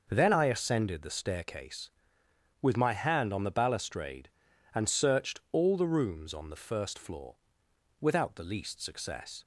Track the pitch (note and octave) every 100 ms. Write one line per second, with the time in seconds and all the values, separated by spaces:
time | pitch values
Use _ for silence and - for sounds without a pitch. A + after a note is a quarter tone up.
0 | _ G#2 F#3 F#3 D3 A2+ - A2+ G#2+ E2
1 | D2+ - - F2+ - D#2 C2 - - _
2 | _ _ _ _ _ _ C3+ A#2 B2 G#2
3 | D3 D#3+ A2 G2 G2+ - B2 A2+ - F#2
4 | C#2+ C2 - _ _ _ _ A2+ G#2+ -
5 | C#3+ C3+ - - _ D#3 F3+ F#3+ F3 D#3+
6 | A#2 D#2+ D#2 D#2+ D#2 D#2 - A2 G2+ -
7 | - D#2 C2 - _ _ _ _ _ _
8 | D3+ E3+ B2+ - F2 G#2 - - - -
9 | - C2+ - -